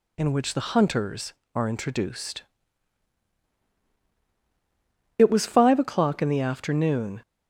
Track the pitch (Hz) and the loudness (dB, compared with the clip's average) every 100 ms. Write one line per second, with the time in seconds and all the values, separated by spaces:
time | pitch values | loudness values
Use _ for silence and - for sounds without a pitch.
0 | _ - 151 139 135 - - 233 208 123 | _ -4 -2 -2 -4 -6 -2 2 2 2
1 | 101 - - _ _ 120 113 110 - 123 | -4 -8 -14 _ _ -4 -4 -4 -4 -4
2 | 95 - - - _ _ _ _ _ _ | -4 -6 -12 -14 _ _ _ _ _ _
3 | _ _ _ _ _ _ _ _ _ _ | _ _ _ _ _ _ _ _ _ _
4 | _ _ _ _ _ _ _ _ _ _ | _ _ _ _ _ _ _ _ _ _
5 | _ - 226 220 - 240 240 269 269 - | _ 4 4 4 2 4 6 4 0 0
6 | 151 143 147 143 131 131 - 147 160 139 | 0 0 -2 0 -2 -4 -4 0 0 0
7 | 107 101 _ _ | -4 -10 _ _